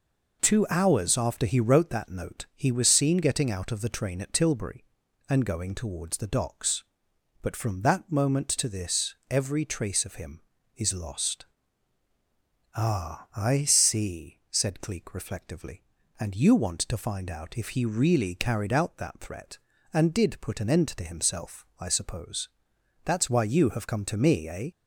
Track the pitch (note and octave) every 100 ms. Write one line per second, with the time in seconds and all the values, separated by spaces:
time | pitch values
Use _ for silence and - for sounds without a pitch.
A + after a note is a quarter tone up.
0 | _ _ _ _ - G#3+ F#3+ E3+ F#3+ B2+
1 | F2 - A#2 - A#2 B2+ A2 C#3 E3+ A2+
2 | - F#2 E2+ - - _ C3+ A#2+ A#2 -
3 | D3 F3+ D#3 - C3+ F#2+ F#2 A2 A#2 -
4 | G#2 F2+ - - E3 B2+ D2 - _ _
5 | _ _ - C3+ G#2 E2 F#2 F#2+ A2+ E2+
6 | E2 - G2+ - E2+ _ - - _ _
7 | _ _ _ _ - - A#2 F#2 A#2+ F3+
8 | - C#3+ C#3 C3+ C3+ - B2+ F#2+ - -
9 | - - _ C3 C3+ D3 D3+ - G#2+ F#2
10 | - - D#2+ D2+ _ _ _ - G#2+ F#2+
11 | D#2 - - - - _ _ _ _ _
12 | _ _ _ _ _ _ _ - A2 G2+
13 | D#2+ - - - G#2+ C#3 C#3+ - - G#2+
14 | G#2 E2+ D2 _ _ - G#2+ F2+ - F2
15 | - F#2 - F2+ - F2 D2 - _ _
16 | _ _ A2+ G2 E3 B3 G#2 E2 - A2+
17 | A#2 G2 F#2 D#2+ E2 - - C3 A#2+ G#2+
18 | D#3 E3 F#2+ F2 - A2 G2+ C3 F3 -
19 | D#2+ - - - - - _ _ _ D#3+
20 | E3 F#3+ G3 - - - G#2+ E3 D3+ -
21 | E2+ E2 - F2+ - - _ _ F2+ -
22 | - F2 E2+ - - _ _ _ _ _
23 | - F3+ - A#2+ G#2+ D3 B2 A#2 - G#2+
24 | G2 G#2 D3 G#2+ D#2+ F2 C#3 _